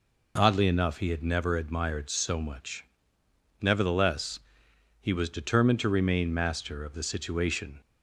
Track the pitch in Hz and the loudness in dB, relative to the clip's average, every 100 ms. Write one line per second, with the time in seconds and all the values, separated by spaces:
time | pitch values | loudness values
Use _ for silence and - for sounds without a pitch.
0 | _ _ _ - 107 98 98 87 87 - | _ _ _ 4 4 6 4 4 2 0
1 | 90 82 82 87 87 85 78 85 82 76 | -4 -2 0 0 0 -2 -2 -2 -2 -4
2 | 71 - - 82 78 69 - - - _ | -6 -4 -2 -2 -4 -8 -12 -14 -16 _
3 | _ _ _ _ _ _ 98 104 92 87 | _ _ _ _ _ _ 2 4 4 4
4 | 95 73 - - - _ _ _ _ _ | 2 2 -8 -10 -16 _ _ _ _ _
5 | - 87 85 - - 117 120 117 107 98 | -2 0 -2 -4 0 2 4 2 0 2
6 | 92 90 85 82 85 82 - 73 73 73 | 2 2 0 0 -2 -4 -10 -10 -10 -8
7 | - 82 - 85 87 - 76 71 _ _ | -8 -6 -4 -2 -2 -2 -8 -16 _ _